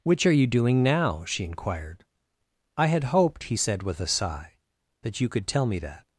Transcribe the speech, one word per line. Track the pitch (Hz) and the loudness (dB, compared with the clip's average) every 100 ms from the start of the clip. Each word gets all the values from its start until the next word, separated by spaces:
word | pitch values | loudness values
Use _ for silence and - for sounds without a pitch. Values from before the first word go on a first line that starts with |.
"Which | 165 170 | 2 2
are | 185 | 4
you | 151 127 | 4 4
doing | 123 120 127 | 4 4 4
now?" | 127 160 156 80 | 4 2 0 -2
she | 82 - | -6 -6
inquired. | 87 85 - 85 78 85 _ _ _ _ _ _ _ | -6 -6 -6 -6 -8 -16 _ _ _ _ _ _ _
"I | - 156 | -2 0
had | 165 131 | 0 2
hoped," | 185 175 - | 2 2 0
he | - 113 | -6 -2
said | - 98 | -2 -2
with | 98 85 | -4 -4
a | 90 | -4
sigh, | - 92 76 78 _ _ _ _ _ | -2 -2 -6 -14 _ _ _ _ _
"that | 113 - | -10 -4
you | 123 | -2
could | 113 95 | -2 -2
tell | 139 127 | -2 0
me | 92 | -2
that." | 73 71 _ | -6 -14 _